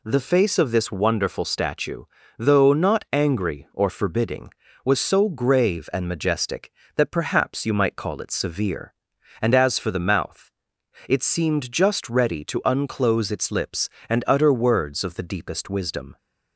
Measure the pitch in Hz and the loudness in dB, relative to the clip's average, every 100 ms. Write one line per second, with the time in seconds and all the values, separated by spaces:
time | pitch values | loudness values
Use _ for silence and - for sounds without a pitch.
0 | 110 135 - 180 202 - 135 113 - 92 | 0 -2 2 2 2 2 2 2 0 0
1 | 107 113 92 - 87 - 78 73 - 62 | 2 2 -2 -2 -4 -2 -4 -4 -8 -8
2 | - _ _ - 120 143 139 143 185 220 | -14 _ _ -2 4 6 6 6 2 0
3 | - 143 147 123 87 73 - - 101 - | -2 0 0 0 -2 -6 -10 0 0 0
4 | 98 87 110 71 - _ _ _ 127 135 | -2 0 -2 -6 -10 _ _ _ 0 0
5 | - 196 208 143 123 135 117 85 - 92 | 2 2 0 0 2 4 4 0 -6 -4
6 | 90 85 90 82 - 65 - _ _ - | -4 -2 -2 -2 -4 -8 -12 _ _ -2
7 | 147 170 151 190 - - 113 104 98 - | -2 -2 0 0 -2 -4 -2 0 0 -2
8 | 92 71 - - 90 82 104 80 - _ | -8 -8 -8 -6 -6 -4 -4 -4 -10 _
9 | _ _ _ - 113 127 131 - 113 90 | _ _ _ -4 2 4 4 0 -4 -2
10 | 90 101 - _ _ _ _ _ _ - | 0 0 -2 _ _ _ _ _ _ -20
11 | - 135 - - 160 151 123 120 - - | -2 -2 0 -2 0 0 -2 0 0 0
12 | - 120 120 80 76 123 - 131 143 - | -2 0 0 -2 -4 -2 0 0 -2 0
13 | 123 113 98 104 - 101 - - - - | 2 2 0 -4 -2 -2 -4 -6 -8 -10
14 | - 117 - 139 151 123 123 107 73 73 | -2 -2 2 4 4 4 2 2 0 -6
15 | 90 - 87 90 - 82 - 98 90 - | -6 -6 -6 -8 -6 -10 -4 -4 -4 -8
16 | 67 - _ _ _ | -12 -20 _ _ _